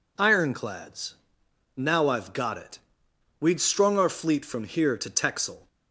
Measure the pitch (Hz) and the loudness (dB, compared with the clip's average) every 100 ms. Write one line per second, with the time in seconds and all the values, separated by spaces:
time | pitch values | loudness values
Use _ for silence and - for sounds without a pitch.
0 | _ - 208 208 151 120 110 90 - - | _ 0 4 4 2 -2 -6 -10 -14 -14
1 | - _ _ _ _ _ _ - 139 165 | -14 _ _ _ _ _ _ -4 0 2
2 | 147 123 95 131 120 95 - - _ _ | 2 0 -4 -6 -4 -6 -12 -20 _ _
3 | _ _ _ _ 160 165 - - 202 202 | _ _ _ _ 0 2 0 4 4 4
4 | 175 - 165 147 - 120 107 165 156 113 | 2 0 0 -2 -2 -8 -6 0 0 0
5 | 113 - 143 - - 87 _ _ _ | -4 -2 -2 -4 -8 -8 _ _ _